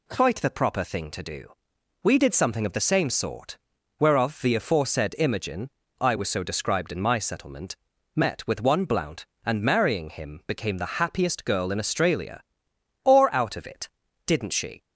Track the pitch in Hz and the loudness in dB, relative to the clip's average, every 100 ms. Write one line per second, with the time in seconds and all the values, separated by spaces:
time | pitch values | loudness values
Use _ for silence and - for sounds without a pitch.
0 | _ - 262 226 - - 120 - 87 90 | _ 2 2 2 -4 0 -2 0 -4 -6
1 | 78 - 80 71 - - _ _ _ _ | -8 -10 -10 -10 -14 -20 _ _ _ _
2 | 190 262 262 - 139 113 104 107 - 190 | 2 4 4 4 0 0 -2 0 2 2
3 | 147 - 78 62 - - _ _ _ _ | 2 -2 -4 -8 -14 -20 _ _ _ _
4 | 151 139 127 - 127 113 - 160 135 - | 4 4 2 0 0 0 2 2 2 0
5 | 101 - 151 104 - 78 127 _ _ _ | -2 0 0 0 -4 -8 -8 _ _ _
6 | 131 110 98 101 90 - - 95 82 82 | 0 0 -2 -4 -4 -4 0 -2 -2 -2
7 | 107 120 - 87 76 69 190 - _ _ | 0 0 -2 -8 -10 -12 -12 -14 _ _
8 | _ - 147 - - 104 120 160 180 104 | _ 0 0 -2 -4 0 2 2 2 -2
9 | 76 82 - _ - 110 110 196 185 98 | -2 -14 -20 _ -4 0 0 2 2 0
10 | 78 - 73 76 - 110 107 92 87 - | -6 -10 -12 -12 -8 -4 -4 -4 -6 -2
11 | 170 - 175 - - 98 92 98 104 - | -2 0 -2 -2 -2 0 0 -2 -4 0
12 | 170 127 62 - _ _ _ _ _ _ | 2 0 -4 -12 _ _ _ _ _ _
13 | 269 269 269 131 113 - - - - _ | 6 8 8 2 0 -4 -12 -14 -16 _
14 | _ _ - 160 104 - 69 57 _ | _ _ 0 0 0 -4 -6 -12 _